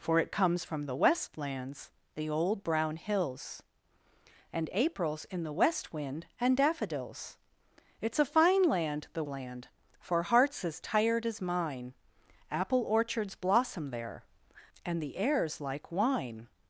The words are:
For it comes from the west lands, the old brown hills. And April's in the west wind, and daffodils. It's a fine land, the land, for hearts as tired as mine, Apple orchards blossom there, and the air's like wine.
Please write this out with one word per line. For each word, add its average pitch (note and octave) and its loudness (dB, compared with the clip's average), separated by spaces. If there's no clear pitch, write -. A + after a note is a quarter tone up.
For E3 2
it E3 0
comes F3 2
from D3 -4
the C3 -4
west A3+ 2
lands, C#3 -6
the D#3 -4
old F3 0
brown D#3 0
hills. E3 -4
And D#3+ -2
April's F3+ 0
in F3 -4
the D#3 -4
west A#3+ 0
wind, D3 -4
and B3+ 4
daffodils. G3+ -2
It's - -2
a D4 4
fine F4+ 6
land, E3 2
the D#3+ -2
land, B2+ -8
for E3+ 0
hearts B3 4
as E3 -4
tired A3+ 0
as A3 -4
mine, D3+ -4
Apple F#3+ 0
orchards A3 0
blossom F#3 0
there, A#2 -6
and E3+ -2
the D3 -6
air's G#3+ 0
like C#3 -6
wine. E3+ -2